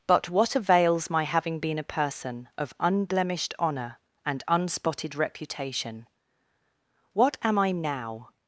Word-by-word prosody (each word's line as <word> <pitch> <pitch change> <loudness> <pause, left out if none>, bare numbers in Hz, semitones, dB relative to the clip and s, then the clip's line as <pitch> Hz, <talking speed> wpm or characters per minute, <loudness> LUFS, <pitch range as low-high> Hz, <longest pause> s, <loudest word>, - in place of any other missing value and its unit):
"But 180 -1 +5
what 220 +8 +3
avails 175 -8 +5
my 160 -1 +2
having 165 +1 0
been 155 0 -2
a - - -5
person 130 -5 -4
of 150 -4 -5
unblemished 185 -1 +1
honour 130 -8 -2 0.3
and 140 -3 -2
unspotted 165 -3 0
reputation? 135 -7 -4 1.1
What 250 +8 +4
am 215 -3 +3
I 195 -1 +4
now? 130 -9 -5
160 Hz, 125 wpm, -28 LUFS, 140-180 Hz, 1.1 s, But